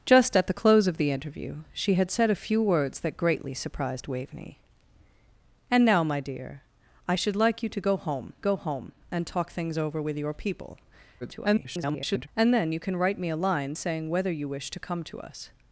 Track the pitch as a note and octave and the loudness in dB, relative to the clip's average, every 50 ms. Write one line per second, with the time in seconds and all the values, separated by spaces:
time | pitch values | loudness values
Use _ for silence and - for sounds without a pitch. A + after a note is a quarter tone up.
0 | _ - B3+ C4 A#3+ - - F#3+ F3+ - F3 - - A3 A3 A3 G3 F#3 D#3+ D#3+ | _ 8 8 8 8 6 2 2 2 2 -4 4 6 6 6 8 6 4 0 0
1 | D#3 C#3+ C#3 C3+ C#3+ D3+ D3 - - C3+ D3 D3+ D#3 - - - - - F#3 F3+ | 0 0 0 -2 -6 -8 -10 -8 -8 -8 -8 -10 -14 -14 -10 -4 0 2 4 4
2 | F#3+ F3+ - - A#3 G#3+ G#3 - - - G#3+ A3 A3 G#3 F3+ D#3 C#3 C3+ - - | 2 2 2 2 2 2 2 0 0 0 0 2 4 4 4 2 2 0 -4 -4
3 | - D#3+ - - E3+ E3+ D#3+ - - C3+ C3+ - - C#3+ - - C#3+ B2+ B2+ B2+ | -6 -6 -4 0 0 0 0 0 -2 -8 -8 -8 -8 -8 -4 -4 -4 -4 -4 -6
4 | - - C3 B2+ C3 - D3+ - - - D3 _ _ _ _ _ _ _ _ - | -6 -6 -6 -6 -6 -8 -10 -14 -14 -14 -18 _ _ _ _ _ _ _ _ -20
5 | - _ _ _ _ _ _ _ _ _ _ _ _ _ B3 B3 A#3+ A3+ G#3 F3 | -20 _ _ _ _ _ _ _ _ _ _ _ _ _ 4 6 6 8 6 6
6 | D#3+ D#3 D3 C#3+ C#3 C#3+ C3 C3 C3 - C#3+ C#3 _ _ _ _ _ _ _ - | 4 2 0 -2 -2 -4 -8 -8 -8 -10 -12 -14 _ _ _ _ _ _ _ -10
7 | _ - F3+ F3+ - G#3 F#3+ G3+ A3 A#3 A3 - - G#3+ - G3+ E3+ G3 G3 - | _ -2 0 0 0 0 2 4 2 2 2 0 -6 -4 -4 -2 0 0 0 0
8 | - D#3+ D3 C3 A2+ - - _ - G3+ G3 - - E3 C#3+ C3 - - - _ | 0 -4 -4 -4 -6 -10 -14 _ 0 0 0 0 -2 -4 -4 -4 -6 -10 -16 _
9 | - - F3+ E3+ E3+ - - F3+ E3 - - F3+ E3 E3 D#3 D#3+ D#3 D3+ D3+ D#3+ | -12 -6 -4 -4 -4 -2 -2 -2 -4 -2 -4 -6 -4 -2 -2 -2 -2 -2 -2 -4
10 | D3 D3+ D3 D3 D3 D3 D3+ - - G#3 F3+ - - - - - _ _ - - | -4 -2 -4 -2 -4 -4 -6 -4 -4 -4 -4 -4 -10 -14 -14 -18 _ _ -20 -20
11 | - - _ - - - - - - G3+ G#3 G#3+ - B2+ - F3 C#3 C#3+ D3+ - | -20 -20 _ -12 -12 -12 -10 -4 2 2 2 2 0 -4 -8 -4 -2 -2 -2 -2
12 | C#3+ - G3+ B2+ - - - - A3+ A#3+ B3 A#3 E3+ D#3+ D#3+ E3 - F#3+ F#3 F3 | -2 -2 -4 -4 -4 -6 0 2 4 4 4 4 2 0 -2 -2 -4 -4 -2 0
13 | F3+ F#3+ G3+ - F3+ E3 D#3+ D#3 F#3 F#3+ F3+ D3 C#3 C#3 D3+ - - F3 D#3+ D#3+ | 0 0 0 0 -2 -4 -2 0 0 0 0 0 -2 -4 -6 -4 -4 -4 -4 -4
14 | D#3+ D#3 E3 F3+ F#3 F#3+ E3+ D3+ D3 C#3 C#3 C#3+ - - - F3 - - F3 E3+ | -4 -2 -2 0 0 -2 -2 -2 -4 -6 -6 -8 -8 -10 -10 -12 -8 -6 -6 -6
15 | D#3 - - - - - - - - - - _ _ _ | -6 -8 -12 -12 -14 -14 -14 -16 -18 -18 -20 _ _ _